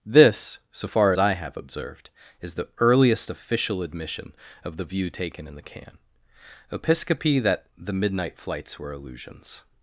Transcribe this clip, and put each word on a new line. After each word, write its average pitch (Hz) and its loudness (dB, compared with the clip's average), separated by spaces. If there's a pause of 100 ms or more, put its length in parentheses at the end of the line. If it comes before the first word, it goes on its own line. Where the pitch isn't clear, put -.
This, 120 6 (120)
so - -8
far 101 2
I 98 4
have 82 -8
observed, 71 -12 (320)
is 87 -10
the - -6 (100)
earliest 120 4
official 95 -4
admission 82 -8 (300)
of 82 -8
the 90 -6
view 92 -2
taken 82 -8
in 76 -14
the 73 -16
can. - -18 (760)
Episcopi 156 0
that 101 0 (120)
the 90 -6
midnight 95 -2
flights - -8
were 73 -8
illusions. 64 -12 (200)